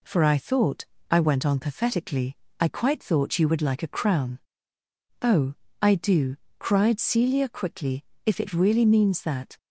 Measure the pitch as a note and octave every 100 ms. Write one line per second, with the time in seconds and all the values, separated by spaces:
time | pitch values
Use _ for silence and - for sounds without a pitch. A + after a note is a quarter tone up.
0 | - F3+ D3+ D3 - C4 E3+ - - -
1 | - E3+ D#3 C3+ D3 C#3 D3 - A#3+ F#3+
2 | - C3 B2+ - - _ E3 - B3 D4+
3 | - D3+ C#3 - D#3 D#3 D3 C3 D#3 -
4 | G#3+ E3 B2 B2 _ _ _ _ _ _
5 | _ _ A#3+ F#3 C3+ - - _ G#3 G3
6 | - F3 C3+ C#3 - _ - G3+ G#3+ G#3+
7 | - A#3 B3+ C4+ C4+ - F3 - C#3 C3
8 | _ - - - - E3+ F#3+ A3+ A3 G#3+
9 | G3+ F3+ D#3+ C3 B2+ - _